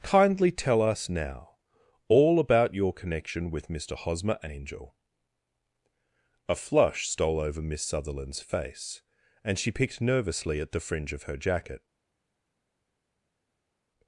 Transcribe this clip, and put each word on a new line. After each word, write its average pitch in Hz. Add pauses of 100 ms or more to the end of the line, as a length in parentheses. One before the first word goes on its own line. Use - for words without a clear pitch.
Kindly 190
tell 120
us 110
now 73 (500)
all 151
about 117
your 95
connection 85
with 78
Mister -
Hosmer 85
Angel." 69 (1500)
A 87
flush -
stole 80
over 76
Miss 78
Sutherland's 71
face, - (420)
and 101
she -
picked -
nervously 104
at 76
the 85
fringe 76
of 71
her 73
jacket. 82 (2250)